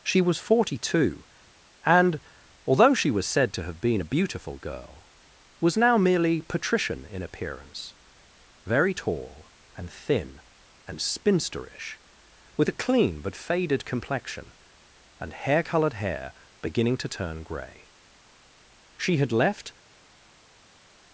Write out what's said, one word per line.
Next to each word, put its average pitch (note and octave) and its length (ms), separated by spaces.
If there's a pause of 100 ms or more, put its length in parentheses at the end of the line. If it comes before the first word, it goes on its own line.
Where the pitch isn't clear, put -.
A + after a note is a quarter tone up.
She - 180
was F3 180
forty A3 380
two, G#2+ 480 (600)
and, F3 340 (460)
although G3 280
she E3 180
was G2+ 140
said B2+ 280
to F2+ 100
have E2 180
been A#2 200
a E2+ 160
beautiful - 420
girl, C2 520 (520)
was E3+ 160
now A#3 200
merely E3+ 440
patrician - 680
in F#2+ 120
appearance, D2 760 (720)
very D3 280
tall C2+ 540 (300)
and F2+ 140
thin C#2+ 500 (460)
and D#2 120
spinsterish, - 1000 (560)
with D3+ 140
a - 100
clean C3+ 420
but E2 140
faded E3+ 500
complexion, - 680 (680)
and - 140
hair D3+ 300
colored D#3 320
hair D#2+ 380 (280)
beginning A#2 360
to - 120
turn D#2+ 340
gray. C#2 460 (1080)
She F3 200
had C3 160
left C#3+ 400 (1400)